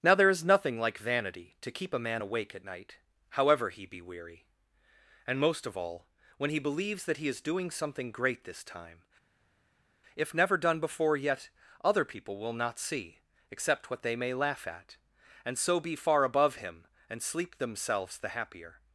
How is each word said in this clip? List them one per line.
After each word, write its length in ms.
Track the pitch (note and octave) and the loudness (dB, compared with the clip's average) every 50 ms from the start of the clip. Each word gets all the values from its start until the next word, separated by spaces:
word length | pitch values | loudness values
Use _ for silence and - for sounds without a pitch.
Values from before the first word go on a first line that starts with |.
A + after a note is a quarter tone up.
| - | 8
Now 120 | E3 F#3+ | 8 8
there 140 | F#3+ G3 G3 | 10 8 6
is 140 | F#3+ E3+ D#3+ | 6 4 6
nothing 360 | F3 G3 G3 - D3 A#2+ A2+ | 6 6 6 6 0 0 2
like 180 | A2+ A2+ A2 | 0 0 0
vanity 560 | - G#2+ A#2 A#2+ A#2+ G#2+ F#2+ F2+ F2+ F2 - _ _ | -2 -2 0 0 0 0 -2 -6 -8 -16 -18 _ _
to 80 | - - | -12 -10
keep 240 | - - F#3 F3+ - | -8 -8 -6 -4 -4
a 60 | B2 | -4
man 240 | A#2 A#2 A2+ A2+ | -2 -2 -2 -2
awake 340 | G#2 G2 A2 A#2 G#2 - - | -2 -2 -2 -4 -4 -4 -12
at 120 | F#2 F2+ | -14 -12
night, 340 | F#2+ F#2 F2+ G2 - - - _ _ _ _ _ _ | -12 -12 -12 -14 -18 -20 -20 _ _ _ _ _ _
however 400 | - C#3 C#3 C#3+ D3+ C#3 A#2+ G2 | 0 4 6 6 6 6 4 -6
he 160 | - G#2+ F#2+ | -6 -8 -14
be 160 | F#2+ - F2+ | -14 -14 -14
weary; 440 | F2 F2+ F2+ F2 E2+ E2+ E2+ E2+ _ _ _ _ _ _ _ _ _ _ _ - _ _ - - _ | -12 -12 -12 -12 -12 -14 -18 -20 _ _ _ _ _ _ _ _ _ _ _ -20 _ _ -20 -12 _
and 140 | - B2+ C3+ | -4 0 2
most 260 | C#3+ E3 D#3+ - - | 2 2 2 0 -6
of 80 | B2+ G2 | -8 -6
all, 300 | F#2+ F2 E2+ E2+ E2+ - _ _ _ _ - - | -6 -6 -6 -8 -12 -16 _ _ _ _ -20 -8
when 140 | _ C#3 D3 | _ -4 -2
he 80 | D#3 D3+ | -2 0
believes 480 | C3+ D3 C#3+ D#3+ G3 G#3 G#3 F#3 - | 0 0 -2 0 -2 -4 -4 -6 -4
that 100 | - D#3 | -4 -4
he 120 | C#3+ D#3 C#3+ | -2 -2 -4
is 120 | B2+ - | -4 -2
doing 300 | _ D3 E3 F#3 F3+ F3 | _ -2 -2 -2 -4 -4
something 420 | - - D#3+ D3 C3+ - B2+ A#2+ | -4 -6 -6 -6 -6 -6 -8 -8
great 320 | G#2+ - B2 C3 B2 - - | -4 0 0 0 0 -2 -10
this 180 | F#2 E2+ - | -16 -14 -14
time, 440 | - - - F2 E2+ E2 E2+ E2 _ _ _ _ _ _ _ _ _ _ _ _ _ _ _ _ _ _ _ _ _ - _ | -16 -14 -14 -14 -16 -16 -20 -20 _ _ _ _ _ _ _ _ _ _ _ _ _ _ _ _ _ _ _ _ _ -16 _
if 160 | - D3+ - | -6 -6 -2
never 240 | - D#3+ F3+ F#3 F#3+ | 2 0 2 2 2
done 240 | E3+ F3+ E3+ E3 D#3+ | 2 2 2 2 2
before 360 | D#3 D3+ - - D#3+ D#3 D3+ | -2 -6 -2 0 2 2 2
yet 340 | C#3 C3+ C#3+ C3+ - - - _ _ - - - - - | 2 2 0 -2 -2 -4 -20 _ _ -20 -20 -16 2 2
other 200 | F3+ G#3 G#3 D3 | 4 4 4 0
people 340 | - - G#2 - - G2+ G2+ | -2 -6 -12 -10 -10 -8 -6
will 160 | G#2+ A#2 A#2 | -6 -6 -2
not 240 | A#2 A#2+ A#2+ A#2 - | -2 -2 -4 -4 -6
see, 400 | - - D#3+ C3+ F#2 E2 - _ _ _ _ _ _ _ | -6 -4 -4 -6 -6 -10 -18 _ _ _ _ _ _ _
except 400 | - - - - C#3+ - - - | -12 -4 0 0 0 0 0 -8
what 100 | B2 - | -8 -4
they 160 | - A#2 A#2 | -2 -4 -2
may 160 | A#2+ B2 B2+ | -2 -2 -4
laugh 340 | B2+ B2+ C#3+ D3 C#3 - - | -2 0 -2 -2 -2 -4 -8
at; 300 | F2 E2 F2 F2 - - _ _ _ _ _ _ - - - - | -10 -10 -10 -16 -20 -20 _ _ _ _ _ _ -20 -20 -10 -8
and 140 | A#2+ B2+ - | -6 -4 -2
so 200 | - - F3 F3 | 0 2 2 2
be 160 | D3+ E3+ D#3+ | 0 -2 -6
far 280 | - - - D3+ C#3+ | -2 2 4 6 6
above 320 | C3+ C3 A#2+ C#3 D3 D3 - | 4 4 6 4 4 4 4
him, 320 | - - F2+ E2 E2 E2 _ _ _ _ _ | -2 -10 -10 -12 -12 -20 _ _ _ _ _
and 100 | A2+ A2+ | -8 -6
sleep 380 | - - - E3 F3 F3 - _ | -6 -4 -2 -4 -4 -4 -4 _
themselves 580 | C3 A#2+ A2 - - - A2 G2+ F#2+ F#2 - | -6 -6 -4 -6 -2 0 0 0 0 -4 -8
the 120 | - - G2 | -8 -8 -6
happier. 520 | - A#2 A2 - - F2 E2+ E2+ E2+ - _ _ | -6 -6 -8 -8 -10 -16 -16 -18 -18 -20 _ _